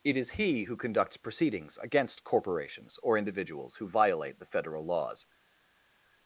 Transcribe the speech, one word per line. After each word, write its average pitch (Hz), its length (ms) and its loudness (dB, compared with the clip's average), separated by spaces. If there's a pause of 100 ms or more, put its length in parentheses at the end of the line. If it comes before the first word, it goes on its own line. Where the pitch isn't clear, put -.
It 135 140 2
is 127 140 -2
he 170 320 0
who 107 140 -6
conducts 107 400 0
proceedings 104 600 -2
against 131 460 0
corporations 92 800 0
or 113 160 4
individuals 87 560 -4
who 104 120 -8
violate 85 520 2
the - 60 -14
Federal 78 380 -4
laws. 78 440 -2 (1000)